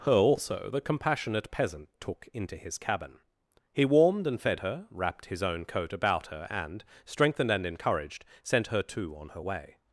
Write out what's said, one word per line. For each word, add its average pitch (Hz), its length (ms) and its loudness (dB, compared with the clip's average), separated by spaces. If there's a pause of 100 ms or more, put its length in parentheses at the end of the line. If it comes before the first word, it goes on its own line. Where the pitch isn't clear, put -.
Her 143 120 2
also 104 580 4
the 123 120 -2
compassionate 139 680 -2
peasant 80 380 -4 (100)
took - 340 -10
into 104 220 -6
his - 220 -12
cabin. 78 420 -4 (540)
He 139 120 4
warmed 165 420 6
and 123 140 -2
fed 95 200 0
her, 143 320 -6
wrapped 90 360 -4
his 90 160 -4
own 85 220 -2
coat 87 280 -4
about 95 340 0
her, 78 240 -10
and, 92 340 -8 (200)
strengthened 147 460 2
and 95 140 2
encouraged, 85 600 -2 (180)
sent 117 240 0
her 101 160 0
too 80 340 -6
on 76 120 -14
her 87 120 -12
way. 82 380 -8 (160)